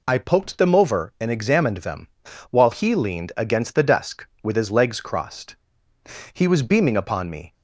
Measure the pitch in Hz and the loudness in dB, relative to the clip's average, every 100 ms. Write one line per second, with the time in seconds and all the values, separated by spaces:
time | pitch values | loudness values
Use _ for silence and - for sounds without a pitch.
0 | - 127 - 185 - - 180 180 170 98 | 0 -2 2 0 0 0 4 4 4 0
1 | 82 _ 113 117 107 151 135 95 87 78 | -4 _ -4 -4 0 2 2 -4 -8 -12
2 | 80 _ - - - 123 120 - 214 220 | -16 _ -20 -20 -2 4 4 4 0 0
3 | 107 87 85 - 113 113 117 - 147 120 | 0 -4 -6 -6 -2 -2 0 0 2 0
4 | - - - _ 107 107 104 110 123 110 | 0 -16 -20 _ -2 -2 0 2 2 -2
5 | - 90 76 - - - _ _ _ _ | -6 -6 -6 -14 -20 -20 _ _ _ _
6 | - - - - 180 180 120 214 156 104 | -20 -20 -20 -2 0 2 2 2 2 0
7 | 92 101 90 78 82 _ | -2 -6 -6 -10 -16 _